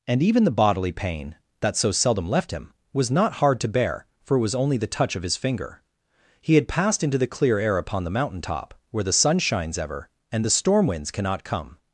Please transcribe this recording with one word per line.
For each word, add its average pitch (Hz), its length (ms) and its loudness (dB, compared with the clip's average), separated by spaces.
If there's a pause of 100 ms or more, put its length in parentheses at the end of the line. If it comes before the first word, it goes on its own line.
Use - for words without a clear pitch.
And 127 160 2
even 226 200 4
the 185 80 4
bodily 101 400 2
pain, 80 440 -6 (240)
that 104 180 -2
so 107 140 2
seldom 98 360 0
left 143 240 -2
him, 69 220 -10 (200)
was 131 180 0
not 180 220 2
hard 139 280 2
to 120 60 -2
bear, 113 380 -2 (180)
for 135 140 2
it 123 40 4
was 110 140 0
only 135 220 0
the 107 100 -2
touch - 280 -2
of 90 80 -6
His 90 120 -2
finger. 113 460 -6 (600)
He 160 140 4
had 147 120 6
passed 196 360 0
into 139 140 0
the 123 100 2
clear 120 320 0
air 104 180 0
upon 90 260 -4
the 87 60 -4
mountain 95 320 -4
top, - 320 -8 (180)
where 110 120 -4
the 92 100 0
sun 165 260 4
shines 87 380 -2
ever, 73 320 -8 (220)
and 110 120 0
the 113 60 0
storm 196 380 2
winds 80 260 -2
cannot 95 320 -4
come. 76 340 -6 (160)